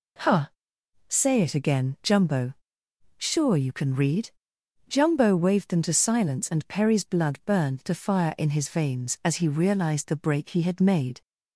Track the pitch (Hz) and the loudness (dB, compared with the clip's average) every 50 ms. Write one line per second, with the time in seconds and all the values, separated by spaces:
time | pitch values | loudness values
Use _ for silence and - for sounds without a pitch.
0 | _ _ _ - - 330 233 160 143 - _ _ _ _ _ _ _ _ _ _ | _ _ _ -2 0 2 2 2 0 -4 _ _ _ _ _ _ _ _ _ _
1 | _ _ - - - 269 262 240 175 139 - 147 135 156 139 131 127 135 139 _ | _ _ -4 0 0 2 2 2 2 0 -2 -2 0 0 0 0 0 -2 -4 _
2 | - - 208 202 190 151 147 131 123 127 139 _ _ _ _ _ _ _ _ _ | -2 0 2 2 2 2 0 -2 -4 -4 -8 _ _ _ _ _ _ _ _ _
3 | _ _ _ _ - - - 339 311 269 196 147 135 131 - - 156 135 131 131 | _ _ _ _ -8 -4 -2 0 2 2 2 2 0 -2 -4 -4 -2 -2 0 0
4 | 143 139 147 202 226 - _ _ _ _ _ _ _ _ _ _ _ _ - 269 | 0 0 0 -2 -4 -8 _ _ _ _ _ _ _ _ _ _ _ _ 0 2
5 | 294 330 339 262 240 208 190 170 165 185 202 202 - - 185 170 160 - 160 - | 2 2 4 4 4 4 4 2 2 2 2 0 -2 0 -2 -2 0 0 0 0
6 | - - 226 240 208 151 131 131 - - 170 156 - _ - 190 214 220 226 208 | 0 0 0 0 0 0 -2 -4 -4 -2 -4 -4 -4 _ -2 0 2 2 2 0
7 | - _ - 175 165 147 139 - _ - 208 190 156 135 135 127 _ - 170 - | 0 _ -2 0 0 0 -2 -4 _ -2 0 0 0 0 -2 -6 _ -6 -6 -4
8 | - - 196 185 170 156 - - 160 151 147 151 139 - - 170 156 139 127 127 | -2 -2 0 0 0 0 -2 -2 -2 -2 0 -2 -4 -2 -4 -2 -2 -2 -2 -4
9 | 123 120 - _ - 170 151 - 175 156 143 156 170 196 202 196 175 156 151 147 | -6 -8 -8 _ -2 -4 -2 0 -2 -2 0 0 0 0 0 0 0 -2 -2 -4
10 | - - 165 151 - 160 147 143 - - - 180 160 175 180 180 185 196 196 160 | -4 -4 -6 -2 -2 -2 -2 -2 -4 -4 -2 -2 -2 -2 0 2 2 2 2 2
11 | 131 127 123 - _ _ _ _ _ _ _ | -2 -4 -8 -12 _ _ _ _ _ _ _